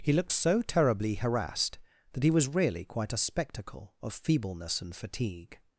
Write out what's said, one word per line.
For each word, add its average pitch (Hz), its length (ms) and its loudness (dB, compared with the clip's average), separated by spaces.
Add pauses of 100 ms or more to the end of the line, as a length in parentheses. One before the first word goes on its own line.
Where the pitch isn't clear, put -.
He 147 120 2
looked 175 200 2
so 196 300 2
terribly 110 540 2
harassed, 117 600 -2 (360)
that 127 100 0
he 156 60 8
was 156 180 4
really 135 360 0
quite 110 300 -4
a 110 40 -2
spectacle - 840 -6
of 113 120 -6
feebleness 95 680 -2
and 87 140 -10
fatigue. 92 640 -8 (200)